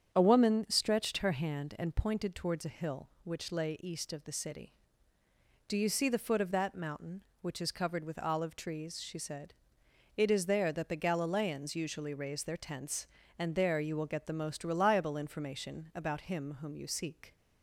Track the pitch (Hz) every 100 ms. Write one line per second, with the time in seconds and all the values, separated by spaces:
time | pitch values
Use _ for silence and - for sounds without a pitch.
0 | _ 185 185 247 233 220 - - - 214
1 | - - 196 135 160 143 147 - 170 -
2 | 214 220 202 - 180 165 156 - 170 139
3 | 147 _ 170 165 - 170 156 160 180 165
4 | - 156 151 - 160 147 - _ _ _
5 | _ _ _ _ _ _ - 202 214 -
6 | 269 233 - 220 190 190 190 185 160 147
7 | 165 185 - _ 175 - 170 - 175 170
8 | 156 160 160 160 165 - - 156 156 -
9 | - 160 - 143 147 _ _ _ _ _
10 | _ - 214 208 175 202 175 156 156 160
11 | 175 170 165 190 208 139 143 170 156 -
12 | 147 143 139 143 - 165 - 139 147 -
13 | - - - - 170 160 185 156 151 156
14 | 151 151 - 160 156 - 165 170 202 208
15 | 156 147 151 - 143 131 - 143 160 -
16 | 156 151 - 180 139 139 151 147 139 -
17 | 165 - - _ _ _